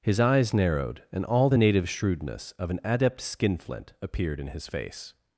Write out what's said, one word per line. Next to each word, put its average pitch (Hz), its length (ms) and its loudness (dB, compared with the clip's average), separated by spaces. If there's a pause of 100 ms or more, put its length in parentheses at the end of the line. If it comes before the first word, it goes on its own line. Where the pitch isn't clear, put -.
His 104 160 2
eyes 123 340 4
narrowed, 78 580 0
and 95 120 -4
all 127 260 2
the 131 120 4
native 101 320 6
shrewdness 73 720 -4
of 87 100 -4
an 90 140 -4
adept 123 380 0
skinflint 82 800 -4
appeared 76 400 -4
in 69 80 -8
his - 180 -10
face. - 480 -10 (240)